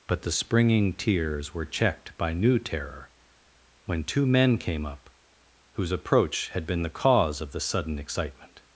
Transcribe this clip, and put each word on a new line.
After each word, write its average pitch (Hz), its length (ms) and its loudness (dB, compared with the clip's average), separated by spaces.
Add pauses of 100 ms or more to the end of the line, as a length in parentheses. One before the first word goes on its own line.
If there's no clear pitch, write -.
But 87 160 0
the 85 80 -4
springing 113 640 2
tears 78 600 -2
were 82 120 -4
checked - 520 -2
by 82 160 -2
new 113 260 2
terror, 71 520 -8 (760)
when 82 180 -2
two 139 220 0
men 127 320 4
came 78 280 -4
up, 71 240 -12 (640)
whose 90 180 -4
approach 90 580 0
had 82 160 -6
been 87 160 -2
the 82 80 -2
cause 87 520 2
of 73 100 -8
the 80 80 -6
sudden 80 400 -4
excitement. - 600 -8 (140)